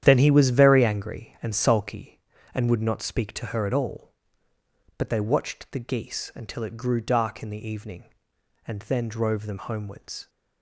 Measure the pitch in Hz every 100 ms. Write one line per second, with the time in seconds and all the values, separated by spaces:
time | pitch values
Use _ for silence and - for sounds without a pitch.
0 | - 131 147 143 135 123 139 135 117 104
1 | 98 85 113 _ 117 107 - 110 - 90
2 | - _ _ _ - - 120 117 110 110
3 | - - 104 - 113 117 101 131 127 -
4 | - _ _ _ _ _ _ _ _ _
5 | - 110 104 147 - - - 131 117 120
6 | - - - - 110 - 110 113 123 120
7 | 110 120 113 - 107 107 110 110 107 87
8 | - _ _ _ _ _ - 104 - 127
9 | 117 110 113 107 107 98 - 110 101 -
10 | - - - _ _ _